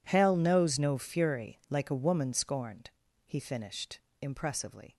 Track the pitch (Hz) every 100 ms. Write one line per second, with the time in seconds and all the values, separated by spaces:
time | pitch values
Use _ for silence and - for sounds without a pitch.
0 | - 185 196 180 165 180 170 131 143 135
1 | - 170 160 131 107 - _ 143 139 135
2 | 143 180 131 123 - 139 117 104 - _
3 | _ _ _ 147 - 123 104 - - -
4 | _ _ 143 135 156 139 117 107 113